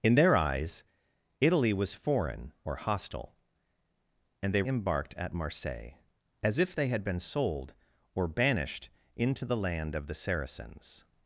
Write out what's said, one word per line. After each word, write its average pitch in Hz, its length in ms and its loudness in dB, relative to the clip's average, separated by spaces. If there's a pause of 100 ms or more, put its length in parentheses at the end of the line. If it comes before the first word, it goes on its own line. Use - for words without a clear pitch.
In 113 120 8
their 160 200 8
eyes, 76 480 0 (560)
Italy 139 340 4
was 98 200 0
foreign 71 600 -2 (120)
or 71 100 -2
hostile; - 600 -6 (1080)
and 98 100 0
they 98 140 4
embarked 95 480 0
at - 180 -6
Marseilles, 69 640 -6 (480)
as 110 160 2
if 180 160 0
they 143 140 0
had 113 140 -2
been 92 160 -2
sold 85 560 -2 (400)
or 90 120 0
banished 104 640 0 (260)
into 131 280 0
the 120 120 0
land 82 380 -2
of 73 120 -4
the 76 80 -6
Saracens. - 920 -6 (200)